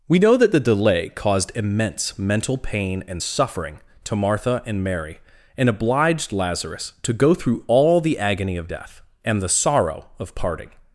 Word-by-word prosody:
We 170 Hz, +3 st, +5 dB
know 220 Hz, +4 st, +7 dB
that 230 Hz, -5 st, +5 dB
the 160 Hz, -, +5 dB
delay 110 Hz, -5 st, +2 dB
caused 95 Hz, -3 st, -1 dB
immense 105 Hz, -3 st, -2 dB
mental 105 Hz, +6 st, -1 dB
pain 95 Hz, -6 st, -5 dB
and 90 Hz, -3 st, -7 dB
suffering -, -, -3 dB, 0.2 s
to -, -, -4 dB
Martha 105 Hz, +4 st, -1 dB
and 105 Hz, -5 st, -4 dB
Mary, 85 Hz, -4 st, -5 dB, 0.4 s
and 130 Hz, -2 st, +3 dB
obliged 150 Hz, +6 st, +1 dB
Lazarus 90 Hz, -3 st, -4 dB
to 120 Hz, -, -1 dB
go 140 Hz, +9 st, +4 dB
through 125 Hz, -10 st, -3 dB
all 155 Hz, +9 st, +5 dB
the 160 Hz, -2 st, -1 dB
agony 100 Hz, -2 st, -2 dB
of 85 Hz, 0 st, -9 dB
death, -, -, -13 dB, 0.2 s
and 110 Hz, -3 st, 0 dB
the 90 Hz, -, -3 dB
sorrow -, -, +2 dB
of -, -, -11 dB
parting. -, -, -6 dB
110 Hz, 170 wpm, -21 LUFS, 95-130 Hz, 0.4 s, know